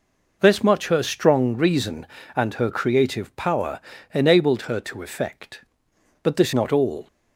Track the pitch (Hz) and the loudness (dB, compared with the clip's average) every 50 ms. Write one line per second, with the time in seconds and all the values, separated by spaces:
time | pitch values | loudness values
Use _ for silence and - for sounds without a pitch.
0 | _ _ _ _ _ _ _ _ - 202 202 - 220 208 202 - - - 175 151 | _ _ _ _ _ _ _ _ 4 4 4 4 2 2 2 2 0 -2 -2 -2
1 | 135 - - - - 165 147 135 127 123 117 113 156 185 170 143 101 101 82 78 | 0 -4 -8 2 4 4 4 4 2 0 0 0 0 2 2 0 -2 -4 -8 -10
2 | - _ - - - - - - 120 110 - - 123 107 - - - 123 120 131 | -14 _ -20 -20 -20 -6 -2 -2 -2 -2 0 -2 -2 -2 -2 -4 -2 0 2 2
3 | 135 123 - 113 95 - _ - - 175 170 123 90 73 67 - _ - - - | 2 2 -2 -8 -10 -10 _ -6 -4 -4 -2 -2 -4 -6 -8 -10 _ -20 -20 -20
4 | - _ - 147 135 156 175 180 156 147 131 113 - - 123 101 - - - 95 | -20 _ -2 0 4 4 4 4 4 2 0 0 -4 -8 -8 -8 -8 -10 -14 -14
5 | 87 - - - 117 - - _ - _ - - _ _ _ _ _ _ _ _ | -14 -14 -8 -8 -8 -8 -8 _ -20 _ -20 -20 _ _ _ _ _ _ _ _
6 | _ _ _ _ _ 165 147 - 170 - - 123 107 - 143 143 135 107 76 69 | _ _ _ _ _ -4 0 0 0 2 2 -2 0 0 0 0 0 0 -4 -8
7 | - _ _ _ _ _ _ | -12 _ _ _ _ _ _